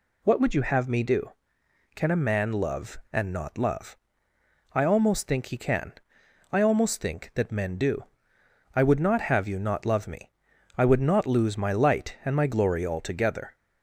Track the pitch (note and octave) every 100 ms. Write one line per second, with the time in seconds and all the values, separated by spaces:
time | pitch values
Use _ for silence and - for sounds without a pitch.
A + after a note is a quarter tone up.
0 | _ _ - A#3 B3+ D3+ A#2+ C3+ B2+ A#2+
1 | A#2 A2+ - _ _ _ _ _ _ -
2 | D#3+ F3 B2+ G#2+ G#2+ G#2+ E2+ C#2 - -
3 | - A2 G2 F2+ D2 - A#2 A1+ - -
4 | _ _ _ _ _ _ _ C3 D3 G#3+
5 | G#3+ F#3+ - C3+ - B2 - G2+ - -
6 | _ _ _ _ _ F#3+ G#3+ A3 A3+ -
7 | F#2 D#2+ - - A2+ A2 F#2+ F#2 C#3 -
8 | - _ _ _ _ _ _ C3 C3+ C#3+
9 | F3 A3+ - A#2+ G2+ F#2+ G#2+ G#2 A2+ A2
10 | G2 - - _ _ _ _ - B2+ B2+
11 | C3+ G3+ C3+ B2 A2 G#2 G2+ G2+ C#3+ A#2
12 | - - C#3 C#3+ D3 A2 G2 E2+ F2 D#2+
13 | - F2 A2+ - - _ _ _